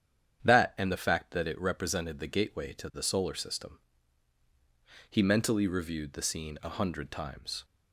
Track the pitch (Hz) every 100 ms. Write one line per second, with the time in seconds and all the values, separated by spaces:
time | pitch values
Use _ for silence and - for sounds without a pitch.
0 | _ _ _ _ - 123 95 - 95 87
1 | - 85 - 87 82 - 92 87 90 92
2 | 82 73 78 98 107 - 69 - 78 -
3 | - 98 87 - - - - - _ _
4 | _ _ _ _ _ _ _ _ _ -
5 | - - 98 107 - 107 98 92 80 80
6 | 76 - - 82 78 73 90 - 95 76
7 | 69 - 73 60 - - - _ _